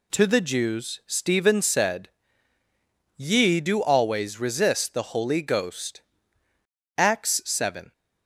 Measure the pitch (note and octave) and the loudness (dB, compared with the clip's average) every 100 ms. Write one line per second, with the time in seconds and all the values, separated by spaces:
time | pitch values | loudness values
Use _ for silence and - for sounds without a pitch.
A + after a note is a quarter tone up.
0 | _ - G#3 A#3+ D#3+ B2+ A#2 A2+ - - | _ 0 2 2 2 0 0 -2 -8 -14
1 | _ - - F#3+ F#3+ G#3+ - C3+ G2 F2+ | _ -4 0 2 2 2 0 0 0 -2
2 | F#2 _ _ _ _ _ _ _ _ _ | -12 _ _ _ _ _ _ _ _ _
3 | _ - C#3 A3+ G#3+ E3+ D#3 G#3+ - C3+ | _ -14 0 4 4 2 0 -2 2 2
4 | A2+ G#2+ G#2 G#2 B2 B2 G3+ - - B2 | 2 -2 -4 -4 -6 0 0 0 -2 -6
5 | A2 A#2 A#2 D#3+ D3 A2+ F2+ - - - | -4 -4 -2 -2 0 -2 -2 -10 -14 -14
6 | _ _ _ _ _ _ _ _ _ - | _ _ _ _ _ _ _ _ _ 0
7 | F#3+ A3+ - - - - G#2 F2 - _ | 0 0 -2 -4 -4 -4 -4 -6 -18 _
8 | _ _ | _ _